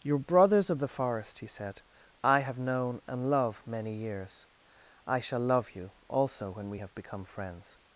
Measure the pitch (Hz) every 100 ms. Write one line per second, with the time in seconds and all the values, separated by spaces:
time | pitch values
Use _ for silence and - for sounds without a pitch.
0 | 147 143 135 180 190 208 185 151 139 -
1 | 127 117 104 - 110 - 101 - - -
2 | - _ 127 139 135 127 127 127 123 123
3 | - 127 131 139 120 104 - 113 110 107
4 | 110 98 95 - - _ _ - - -
5 | - 127 - 120 123 127 113 95 92 -
6 | _ 131 135 - 101 98 101 101 98 -
7 | - 101 92 - 95 87 - - _